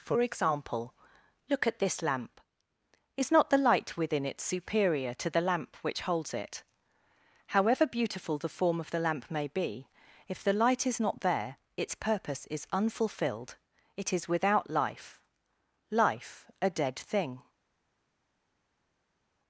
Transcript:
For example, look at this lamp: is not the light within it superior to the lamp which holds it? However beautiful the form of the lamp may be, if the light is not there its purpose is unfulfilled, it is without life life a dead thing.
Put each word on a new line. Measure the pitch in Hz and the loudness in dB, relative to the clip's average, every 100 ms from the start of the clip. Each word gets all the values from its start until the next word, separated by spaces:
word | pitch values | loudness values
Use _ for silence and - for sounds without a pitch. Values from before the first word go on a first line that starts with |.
For | - 240 | 0 0
example, | 240 - 170 147 - 117 120 _ - - _ _ _ | 0 0 0 0 -2 -6 -6 _ -20 -20 _ _ _
look | 277 233 | 0 0
at | - | 0
this | 196 - | -2 0
lamp: | 156 131 117 - _ _ _ _ _ _ _ | -2 -2 -6 -16 _ _ _ _ _ _ _
is | - 262 | -4 4
not | 320 - | 4 6
the | 277 | 4
light | 269 190 - - | 6 4 2 -4
within | 160 147 | 0 0
it | 139 - | -2 -6
superior | - 180 - 214 196 147 131 | -4 -4 -2 2 2 2 -2
to | 123 165 | -4 0
the | 165 | 2
lamp | 175 175 - - | 2 -2 -4 -6
which | 156 - | -6 -4
holds | - 170 156 | -2 -2 -2
it? | 117 104 - - _ _ _ _ _ _ _ - | -6 -8 -12 -16 _ _ _ _ _ _ _ 0
However | 202 202 247 | 2 4 4
beautiful | 294 233 226 - - 147 | 2 2 -2 -2 -4 -2
the | 165 | -4
form | - 180 165 | 0 0 0
of | 156 | -2
the | 170 | -2
lamp | 165 151 - | 0 -2 -4
may | 156 147 | -4 -2
be, | 190 156 110 135 _ - - - | -2 -2 -6 -14 _ -20 -20 -10
if | 185 | -2
the | 202 202 | 0 4
light | 233 254 262 | 4 4 0
is | 233 | 0
not | 214 - | -2 0
there | 185 139 113 - _ - | 0 0 -4 -10 _ -8
its | 175 | -6
purpose | - 220 208 - 139 - | -4 -2 -2 -2 -8 -6
is | 151 - | -8 -4
unfulfilled, | 185 220 - 220 - 147 107 127 - _ _ _ | 0 0 0 -4 0 -2 -2 -10 -16 _ _ _
it | - 190 | -8 -2
is | 180 - | -2 0
without | 170 196 208 - | 2 4 2 2
life | 156 120 - - - _ _ _ _ _ _ _ | 0 0 -4 -18 -20 _ _ _ _ _ _ _
life | 220 190 113 - - - _ | 4 4 2 -10 -20 -20 _
a | 190 | 0
dead | 170 135 131 | 2 -2 -2
thing. | - 208 151 127 - _ _ _ _ _ _ _ _ _ _ _ _ _ _ _ _ _ _ _ | -2 -2 -2 -8 -16 _ _ _ _ _ _ _ _ _ _ _ _ _ _ _ _ _ _ _